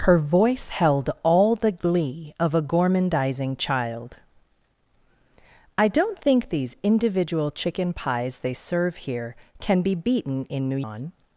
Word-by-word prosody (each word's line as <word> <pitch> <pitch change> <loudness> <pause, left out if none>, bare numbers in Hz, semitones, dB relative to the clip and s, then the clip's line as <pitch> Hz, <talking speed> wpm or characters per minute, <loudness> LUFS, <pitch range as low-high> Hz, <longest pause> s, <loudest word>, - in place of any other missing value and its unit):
Her 180 -2 +6
voice 180 +11 +2
held 145 -6 +2
all 190 +7 +5
the 220 -1 +1
glee 165 -4 -2
of 165 -1 +1
a 165 - +4
gormandizing 155 -6 0
child. 120 -3 -3 1.6
"I 210 +1 +5
don't 370 - +1
think 260 -7 +2
these 130 -7 -4
individual 185 -8 +1
chicken 175 +3 -3
pies 125 -4 -4
they 125 0 -4
serve 175 +4 -2
here 120 -2 -7 0.2
can 190 -4 +1
be 195 +1 +1
beaten 165 - -2
in 135 0 -4
New 135 +1 -2
On. 125 +4 -9
165 Hz, 135 wpm, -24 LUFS, 135-190 Hz, 1.6 s, Her